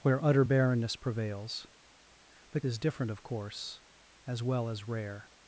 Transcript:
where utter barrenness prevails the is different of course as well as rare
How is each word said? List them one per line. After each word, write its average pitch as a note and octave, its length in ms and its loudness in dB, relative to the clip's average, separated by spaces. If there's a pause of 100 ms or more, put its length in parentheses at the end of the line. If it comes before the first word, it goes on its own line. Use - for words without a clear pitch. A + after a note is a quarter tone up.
where C#3 220 4
utter C#3 200 6
barrenness B2+ 540 4
prevails G#2+ 720 -6 (840)
the D3+ 140 -2
is A#2 120 -2
different C3+ 320 -2
of G#2 140 -8
course - 580 -8 (460)
as A#2+ 160 -4
well B2 240 0
as G#2+ 220 -6
rare G#2 400 -6 (180)